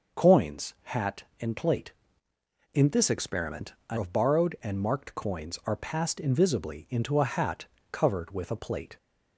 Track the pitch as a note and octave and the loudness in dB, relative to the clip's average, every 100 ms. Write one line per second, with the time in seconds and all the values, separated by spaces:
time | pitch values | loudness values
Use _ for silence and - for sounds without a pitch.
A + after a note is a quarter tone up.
0 | _ - E3+ F3 D#2 D2 - - - B2 | _ 4 8 8 6 -8 -12 -14 -6 -4
1 | G2+ - - _ A2+ A2+ E3 C3 - _ | -4 -6 -20 _ -6 -2 0 0 -4 _
2 | _ _ _ _ _ _ _ D3 C#3+ A#3 | _ _ _ _ _ _ _ 4 4 4
3 | - A#2 - F#2 D#2+ D2+ G#2 - - A2+ | 2 0 -2 -4 -4 -6 -12 -16 -8 -6
4 | F#2 G#2+ B2 D3 F3 - G#2+ G2 G#2 C#3 | -2 2 2 2 0 -4 -6 -2 -2 -2
5 | - - A2 F2+ D#2+ - - G#2+ - D#3 | -4 -8 -6 -6 -8 -8 -6 -6 -4 -4
6 | E3 - D#3 B2+ F#3 A#2 D#2+ D2+ - A#2+ | -4 -4 -2 2 2 0 -4 -10 -6 -4
7 | A#2 D3 B2 - A#2 - - _ _ - | 0 0 0 0 -2 -4 -12 _ _ 0
8 | D3+ F#2+ E2 F#2+ E2+ G2+ - E2 D#2+ - | 0 0 -6 -8 -6 -8 -4 -6 -6 -18
9 | _ _ _ | _ _ _